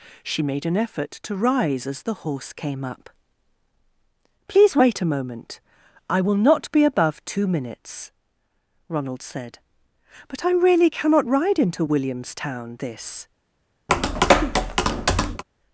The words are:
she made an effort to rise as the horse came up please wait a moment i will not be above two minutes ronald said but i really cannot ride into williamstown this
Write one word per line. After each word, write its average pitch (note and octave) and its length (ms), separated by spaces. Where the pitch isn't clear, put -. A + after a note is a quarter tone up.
she - 200
made C#3+ 220
an E3+ 120
effort G#3 340
to G#3 120
rise F#3 520
as C3+ 160
the - 220
horse C#3 280
came C#3 300
up - 280
please G4+ 260
wait B3+ 280
a E3 100
moment B2+ 480
i F#3 140
will G3+ 160
not A#3 340
be D4+ 120
above F3 420
two G3+ 200
minutes - 640
ronald C3+ 340
said B2 360
but - 160
i F4+ 80
really F4 380
cannot D4+ 380
ride D#4 300
into F3 260
williamstown C3 920
this - 500